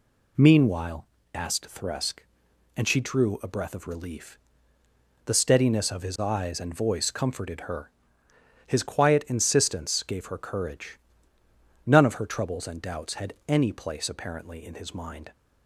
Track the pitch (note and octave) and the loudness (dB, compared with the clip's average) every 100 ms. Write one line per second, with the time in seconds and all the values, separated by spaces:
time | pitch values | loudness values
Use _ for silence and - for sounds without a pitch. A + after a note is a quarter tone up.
0 | _ _ _ - D3 D#3 B2 E2+ E2+ D#2+ | _ _ _ 8 10 10 6 0 -6 -10
1 | - _ _ F2 E2+ - - - F#2 C#2+ | -14 _ _ -8 -4 -6 -6 -8 -6 -4
2 | - - _ _ _ _ _ - A#2 C3+ | -6 -8 _ _ _ _ _ -6 0 0
3 | B2 C3+ A2+ G2 F#2 G2+ F#2 F#2+ - E2+ | 0 2 2 0 -6 -6 -6 -8 -10 -10
4 | F2 D#2 - - _ _ _ _ _ _ | -10 -12 -16 -20 _ _ _ _ _ _
5 | _ _ - A2 - B2+ B2+ A2 - F#2+ | _ _ 0 0 6 6 6 2 -2 -4
6 | F#2 F#2 G#2 G#2+ F2 E2+ F2 D#2+ A2+ F2 | -8 -4 -2 -2 -4 -6 -8 -2 -2 0
7 | - - C3 - F2+ E2 - E2 - _ | -2 -2 -2 -2 -10 -10 -8 -8 -8 _
8 | _ _ _ _ _ _ - B2+ - - | _ _ _ _ _ _ -2 -2 0 4
9 | C#3+ D3 - A#2+ - C#3+ - F2 D2 - | 6 4 2 -2 4 4 2 -2 -4 -4
10 | - F#2+ - F#2 - G2+ E2+ C#2+ - - | -4 -8 -6 -10 -6 -4 -4 -8 -14 -18
11 | _ _ _ _ _ _ _ _ - D3 | _ _ _ _ _ _ _ _ 6 6
12 | C3 - G#2+ - F#2 E2+ F2 E2 F#2 E2 | 6 2 -8 -4 -4 -6 -8 -10 -8 -8
13 | D2+ - G2+ - - D3+ A#2+ F2 - D2+ | -8 -10 -10 -10 0 2 2 -2 -10 -8
14 | - - F2+ E2 D#2+ E2 E2+ E2 - F#2+ | -8 -8 -10 -10 -12 -14 -14 -14 -12 -10
15 | E2 D2+ D2+ _ _ _ | -10 -12 -18 _ _ _